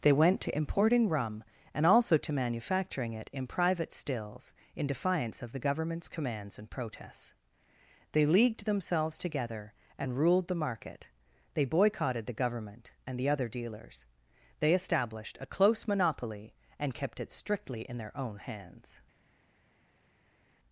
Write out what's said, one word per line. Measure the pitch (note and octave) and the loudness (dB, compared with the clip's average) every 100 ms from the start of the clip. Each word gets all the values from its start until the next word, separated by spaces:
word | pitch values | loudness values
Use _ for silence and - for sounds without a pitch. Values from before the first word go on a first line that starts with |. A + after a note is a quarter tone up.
They | D3+ | 6
went | C#3 E3 F#3+ | 6 6 4
to | - - | 0 0
importing | D3+ - G#3+ A#3+ A3 | 0 2 4 4 2
rum, | D#3 A2+ G#2+ - _ - | 0 -2 -6 -12 _ -10
and | - | 2
also | E3 A3 A#3 D#3 | 6 6 6 2
to | - | 2
manufacturing | C#3+ B2 A#2 - F#3+ F#3 - A#2 | 0 0 -2 -2 -2 -2 -4 -4
it | A2 - | -4 -6
in | C3+ C3 | -6 -4
private | - F3+ F3 - | 0 0 2 -2
stills, | - - B2 G#2+ A#2 - _ _ | -2 -2 -2 -4 -10 -12 _ _
in | - C#3+ | -4 -2
defiance | C3+ F#3 F3 A#2+ - | 0 0 0 -2 -4
of | A#2 | -6
the | B2+ | -2
government's | C#3 C#3+ D#3+ E3 - | -2 0 -2 -2 -4
commands | - C#3 A2 G2+ - | -2 -4 -4 -6 -10
and | G#2+ | -8
protests. | - A2+ - - - - - _ _ _ _ _ _ _ | -6 -6 -8 -10 -10 -10 -12 _ _ _ _ _ _ _
They | D#3 | 2
leagued | D3 F3+ B3 A3 | 4 6 4 2
themselves | - G#3 - E3+ D#3 - | -2 0 0 0 0 -2
together | F3 C#3+ A#2+ A2 G#2 _ _ - | -2 -2 -4 -6 -10 _ _ -6
and | C3 B2 | -4 2
ruled | E3 F3+ F3 | 4 4 2
the | |
market; | F3 D3 A2+ - - - _ _ _ _ | -2 -2 -4 -10 -12 -18 _ _ _ _
they | - | 0
boycotted | C3 D#3 G#3+ - C#3+ A#2+ | 2 6 4 4 0 0
the | A2 | -4
government | A2 B2 A#2+ G#2+ G#2+ - _ | -2 -2 -2 -6 -10 -18 _
and | - B2 | -6 -2
the | C3 | 0
other | C#3+ A#2 | 2 0
dealers; | B2 A#2 A2 A#2 - - _ _ _ _ _ | -2 -6 -8 -10 -12 -12 _ _ _ _ _
they | D3+ | 4
established | F3+ - D3+ A#2+ A2 G#2+ - | 4 4 0 0 -6 -10 -10
a | |
close | - - G3+ A3 - | -10 4 4 4 0
monopoly | G3 F3 - A2+ G#2+ G#2+ _ _ - | 2 2 0 -6 -6 -12 _ _ -4
and | D3 | -4
kept | - C#3 - | -2 -6 -6
it | A#2+ | -4
strictly | - - G#3 - A#2 | -4 -2 -4 -4 -8
in | - A#2+ | -6 -8
their | A2 B2+ | -6 -6
own | B2+ G#2 | -6 -6
hands. | - G#2+ F2+ - - - _ _ _ _ _ _ _ _ _ _ _ _ _ _ _ _ _ | -8 -8 -10 -14 -14 -14 _ _ _ _ _ _ _ _ _ _ _ _ _ _ _ _ _